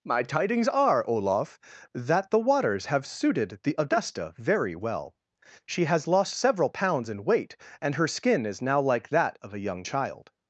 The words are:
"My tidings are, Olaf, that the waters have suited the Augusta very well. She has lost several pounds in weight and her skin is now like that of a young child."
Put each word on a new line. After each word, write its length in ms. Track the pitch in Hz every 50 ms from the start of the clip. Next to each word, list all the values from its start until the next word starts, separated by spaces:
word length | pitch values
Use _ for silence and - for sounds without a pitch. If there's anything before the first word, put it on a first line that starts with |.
| _
"My 200 | 156 123 120 123
tidings 440 | - - 156 180 196 240 233 226
are, 400 | 254 - 269 285 254 156 120 110
Olaf, 520 | - 117 110 98 98 95 104 143 - - _ - - - - - _ _
that 380 | 123 120 127 160 190 196 _
the 80 | - 226
waters 480 | 226 254 277 285 202 117 101 95 -
have 180 | - 143 139 135
suited 540 | - - - - 302 233 143 110 90 107 -
the 140 | - 147 151
Augusta 560 | - 151 135 320 349 - - - 98 85 78 -
very 380 | - 113 147 202 208 127 95 82
well. 400 | 85 101 113 107 80 73 67 _ _ _ _ _ _ _ - - - _
She 180 | - - 185 170
has 220 | 147 175 165 -
lost 260 | 165 175 190 190 -
several 380 | - - - 262 247 180 151 -
pounds 400 | - - 196 190 170 135 117 110
in 160 | 107 101 101
weight 320 | 156 220 196 - - - _ - - - -
and 160 | 160 147 143
her 100 | 156 165
skin 400 | - - - - 247 233 156 110
is 160 | 104 95 92
now 180 | 127 131 139 143
like 280 | 139 135 123 120 - -
that 300 | 139 165 156 110 - -
of 100 | - 104
a 60 | 104 104
young 260 | 98 101 92 90
child." 500 | 90 - - 139 131 101 71 - - - _ _ _